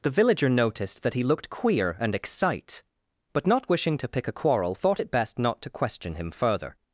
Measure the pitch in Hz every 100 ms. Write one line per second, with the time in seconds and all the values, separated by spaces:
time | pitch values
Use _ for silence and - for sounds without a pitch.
0 | 143 139 240 185 135 123 117 - 98 -
1 | 120 123 123 156 - - 240 151 92 90
2 | 113 101 - - 185 107 - - _ _
3 | _ _ _ 147 180 254 - 170 - 151
4 | 123 135 - - 156 120 90 95 185 196
5 | - 127 110 - 120 - - - 120 -
6 | 87 82 85 - 120 98 67 - _